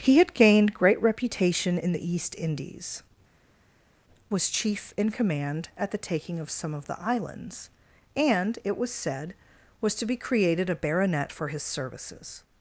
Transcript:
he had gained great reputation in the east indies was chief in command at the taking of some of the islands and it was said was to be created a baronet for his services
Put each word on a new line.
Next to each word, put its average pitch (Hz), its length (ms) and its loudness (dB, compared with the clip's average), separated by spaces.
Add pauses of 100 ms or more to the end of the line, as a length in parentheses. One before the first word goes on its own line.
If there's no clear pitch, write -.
he 269 160 8
had 349 160 6
gained 208 400 8
great - 260 4
reputation 190 760 0
in 175 160 0
the 165 80 -2
east 175 380 -4
indies 156 640 -6 (1300)
was 196 180 0
chief - 480 -4
in 214 120 0
command 156 680 -2
at 202 140 -2
the 220 60 -4
taking 170 420 -4
of 151 100 -8
some - 240 -6
of 147 140 -8
the - 140 -6
islands - 680 -6 (460)
and 226 480 2
it 196 140 -2
was 240 160 -4
said 147 420 -6 (460)
was 208 140 0
to - 100 -4
be 240 100 -2
created 185 540 2
a 165 80 -2
baronet 160 560 0
for - 160 -6
his 143 160 -8
services - 800 -10 (180)